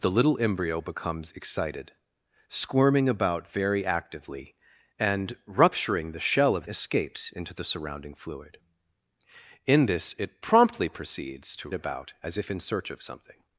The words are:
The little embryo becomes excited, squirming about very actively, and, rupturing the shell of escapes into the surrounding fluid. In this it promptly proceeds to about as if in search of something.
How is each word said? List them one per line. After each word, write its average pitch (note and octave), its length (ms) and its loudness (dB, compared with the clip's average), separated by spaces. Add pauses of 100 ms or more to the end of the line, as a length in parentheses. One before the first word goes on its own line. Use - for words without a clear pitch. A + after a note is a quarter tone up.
The G2 100 2
little C3 300 4
embryo F2+ 400 0
becomes E2 520 -6
excited, - 580 -6 (580)
squirming C3+ 580 4
about F#2+ 400 0
very G2 380 0
actively, D2+ 680 -4 (420)
and, G2+ 380 0 (100)
rupturing G2 680 2
the D#2+ 80 -10
shell C#3 340 2
of F2 140 -4
escapes - 680 -4
into F2 220 -10
the F2 100 -8
surrounding D2 520 -6
fluid. D2 420 -12 (1080)
In C#3 180 6
this F2 320 -2
it - 240 -8
promptly A3 480 6
proceeds - 680 -6
to F#2 160 -12
about C#2 400 -6 (100)
as F2 140 -4
if G#2 140 -4
in F#2+ 80 -4
search - 320 -4
of C#2 100 -10
something. - 440 -14 (140)